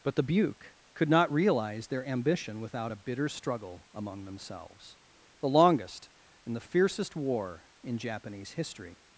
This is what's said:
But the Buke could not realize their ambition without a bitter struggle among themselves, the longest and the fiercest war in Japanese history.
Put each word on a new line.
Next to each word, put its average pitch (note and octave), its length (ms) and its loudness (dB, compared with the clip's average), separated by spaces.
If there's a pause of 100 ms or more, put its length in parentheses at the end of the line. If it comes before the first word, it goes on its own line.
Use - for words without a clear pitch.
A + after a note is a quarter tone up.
But C#3 120 -2
the D3 80 4
Buke F3 500 0 (200)
could D#3 160 0
not D#3+ 240 6
realize A#2+ 560 2
their C3 200 -4
ambition B2+ 520 0
without A2+ 320 -6
a G#2+ 60 -8
bitter B2+ 320 -4
struggle G#2 640 -6
among G2+ 320 -8
themselves, F#2+ 720 -14 (440)
the C#3+ 80 0
longest C#3+ 600 6 (380)
and A#2 80 -4
the A#2 60 -4
fiercest - 560 0
war A2+ 480 -4 (180)
in A#2+ 160 -4
Japanese G#2+ 540 -8
history. G2 460 -8 (180)